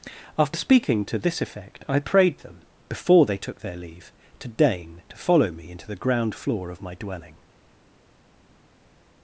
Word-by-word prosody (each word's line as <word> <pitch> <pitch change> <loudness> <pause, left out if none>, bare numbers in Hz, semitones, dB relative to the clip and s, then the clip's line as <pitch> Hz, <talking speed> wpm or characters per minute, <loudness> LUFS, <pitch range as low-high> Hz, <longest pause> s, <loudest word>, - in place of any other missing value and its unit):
After - - +1
speaking 140 - +3
to - - -3
this 175 -1 -2
effect, 100 -1 -9
I 140 +1 +2
prayed 180 +3 +3
them, - - -20 0.2
before 180 -4 +5
they 100 - -2
took - - -10
their 100 -5 -8
leave, 85 0 -14 0.3
to - - -11
deign 90 - 0
to - - -18
follow 155 - +3
me 80 +1 -14
into 90 +3 -15
the 105 -2 -8
ground 120 0 -1
floor 100 -10 -4
of 90 +1 -14
my 90 -2 -10
dwelling. 95 -3 -11
105 Hz, 160 wpm, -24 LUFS, 90-145 Hz, 0.3 s, before